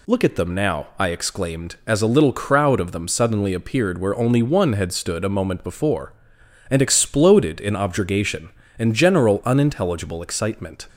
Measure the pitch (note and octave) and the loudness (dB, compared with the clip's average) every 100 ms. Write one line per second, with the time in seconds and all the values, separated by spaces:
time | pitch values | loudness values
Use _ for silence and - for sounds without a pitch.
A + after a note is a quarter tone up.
0 | - B3 - - E2+ F2+ G2+ D#2 - - | 2 2 2 0 -2 0 0 -2 -8 -4
1 | F#2+ E2+ - - F2 E2 F2 - - G#2+ | -2 -2 -6 -4 -6 -6 -10 -12 -4 0
2 | A2 C3 C#3+ - - C#3 D3 A#2 F2+ E2+ | 4 4 4 0 0 2 4 0 -2 -6
3 | E2+ - A#2 G#2+ G2+ F2+ - C3+ G2+ F2+ | -6 0 0 0 -2 -4 -4 -2 -2 -2
4 | F#2+ G2+ A#2 A#2+ A#2 F3+ F3 G2+ F#2 - | -4 0 2 2 2 2 2 0 -2 -4
5 | - E2+ F#2+ G2 F#2+ F2+ F2+ - D3+ F2+ | -6 -4 -2 -2 -2 -4 -8 -4 -2 -2
6 | C2+ - - _ - - - C3+ C3 - | -6 -18 -20 _ -20 -20 -2 0 2 0
7 | - C#3 F3 G#3 D#2+ D#2+ G2+ G2 G2+ G2 | 0 4 6 6 4 -6 -4 -2 -2 -2
8 | F#2+ G2+ G2+ - E2 - - - A2+ A2 | -2 -2 -2 -6 -12 -20 -20 -2 0 4
9 | F3 F#3 A2+ G2+ A#2 C3+ D3 - F2+ F2 | 4 4 4 2 2 2 2 0 -4 -4
10 | F2 E2+ E2+ - G#2+ - E2 D2 - | -8 -10 -8 -6 -6 -6 -14 -16 -20